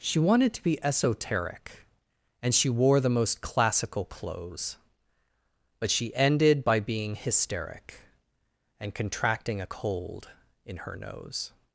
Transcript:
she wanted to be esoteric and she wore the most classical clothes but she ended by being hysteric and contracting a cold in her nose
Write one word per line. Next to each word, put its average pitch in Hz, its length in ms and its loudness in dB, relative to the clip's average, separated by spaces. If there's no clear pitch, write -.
she - 140 -2
wanted 220 380 4
to - 80 -12
be 165 200 0
esoteric 107 1000 -2
and 120 140 0
she - 140 2
wore 131 300 4
the 131 80 2
most 120 340 2
classical 113 640 0
clothes 87 720 -8
but 110 120 -2
she 117 240 -2
ended 147 480 4
by 113 160 4
being 107 340 -4
hysteric - 880 -2
and 107 160 -8
contracting 110 680 -2
a 92 60 -8
cold 90 680 -6
in 92 120 -12
her - 180 -12
nose - 640 -10